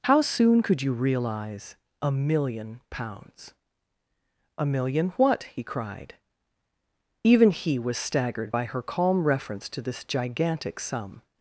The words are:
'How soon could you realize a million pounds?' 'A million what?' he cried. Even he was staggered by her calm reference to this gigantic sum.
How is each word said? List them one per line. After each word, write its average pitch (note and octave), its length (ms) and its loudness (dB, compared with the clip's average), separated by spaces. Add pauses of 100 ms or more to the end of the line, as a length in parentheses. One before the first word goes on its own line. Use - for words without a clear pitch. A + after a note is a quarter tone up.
'How C#4+ 160 6
soon A#3 400 4
could F3+ 200 0
you C3+ 120 0
realize A2+ 800 -2 (260)
a C#3+ 100 0
million C3+ 800 -2
pounds?' - 640 -12 (1040)
'A D3 80 0
million C3+ 440 0
what?' C4 340 2
he - 200 -8
cried. G#2 520 -8 (1080)
Even A3+ 280 8
he D#3 260 -2
was A#2+ 200 -2
staggered A#2+ 580 -2
by A#2+ 140 -2
her B2 180 -6
calm F3+ 420 2
reference C3 460 -2
to C#3 100 -6
this B2 240 -8
gigantic D#3 760 -4
sum. A2+ 440 -8 (180)